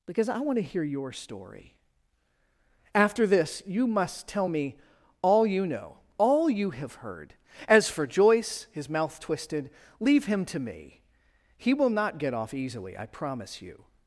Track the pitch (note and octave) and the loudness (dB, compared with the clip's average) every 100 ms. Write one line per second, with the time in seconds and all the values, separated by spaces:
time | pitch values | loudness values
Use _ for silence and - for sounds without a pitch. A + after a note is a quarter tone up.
0 | - F3 A3+ A3+ D4 A#3+ D3 F#3 D3+ C#3 | -4 -2 -2 -2 -2 -2 -2 -4 -4 -4
1 | C3+ A#2 - G2+ F#2+ G#2 - _ _ _ | -6 -10 -14 -14 -14 -18 -20 _ _ _
2 | _ _ _ _ _ _ _ _ _ G#3 | _ _ _ _ _ _ _ _ _ 2
3 | G#3 G#3 G#3+ F#3+ D3+ - G3+ F#3+ B3+ G#3+ | 2 2 4 4 2 -6 -6 -2 0 2
4 | F3 - - G#3 F#3 D#3+ C#3 - _ _ | 0 -4 -8 -4 -2 -2 -4 -8 _ _
5 | _ _ F3+ G#3+ A3+ F#3+ F#3+ A2+ D#2 - | _ _ 4 4 4 0 -2 -6 -8 -20
6 | _ - A3+ D4 E4 G3+ G3 B2+ C#3 - | _ 0 4 4 2 0 -2 -4 -12 -10
7 | A2+ E2+ D2+ _ _ - - G#3+ - - | -12 -12 -16 _ _ -18 6 6 6 -4
8 | C#3 F#3 G#3 A3+ A3 - - D3+ C3+ D#3 | -2 6 6 6 2 -10 -10 -12 -4 -2
9 | D#3+ - - D3+ - D3+ C3+ - - _ | -2 -6 -6 -6 -4 -8 -8 -18 -20 _
10 | F#3 F#3+ F#3+ G3+ F#3 D#3+ A#2+ D#2+ C#2+ _ | 2 4 2 -2 -2 -6 -8 -10 -18 _
11 | _ _ _ _ _ _ A#3 C#4 C4 G#3+ | _ _ _ _ _ _ -2 2 2 2
12 | G#3 D#3 C#3+ A#2+ A2 C#3 C3 A#2 F#2+ F#2 | -2 -2 -4 -2 -4 -6 -6 -8 -12 -12
13 | G#2+ - D3 B2+ F#2+ - F2+ D2 _ _ | -14 -8 -8 -8 -10 -14 -16 -18 _ _